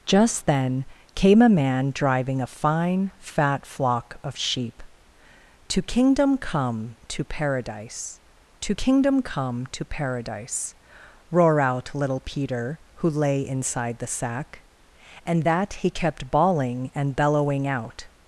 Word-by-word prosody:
Just 215 +4 +4
then 135 -4 +1 0.3
came 200 +4 +8
a 240 - +9
man 135 - +3
driving 130 -1 0
a 125 - -4
fine 175 +8 0
fat 140 -4 0
flock 120 -3 -2
of 135 -3 -8
sheep. 120 -3 -2 0.9
To 190 - +1
Kingdom 270 +5 +4
come, 120 - -4
to - - -4
Paradise. 125 -8 -5 0.4
To 205 - -2
Kingdom 270 +3 +3
come, 130 - -5
to - - -6
Paradise. 120 -7 -5 0.6
roar 165 -3 +6
out 125 -1 0
Little 135 -2 -2
Peter, 135 +1 -5 0.2
who 170 - +1
lay 140 -3 0
inside 125 -3 -3
the 125 - -7
sack, 125 +6 -6 0.6
and 170 -2 0
that 170 +5 +1
he 185 - -1
kept 155 -6 -4
bawling 135 -6 +1
and 140 -2 -2
bellowing 145 -1 +2
out. 130 -5 -5
140 Hz, 130 wpm, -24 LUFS, 130-170 Hz, 0.9 s, a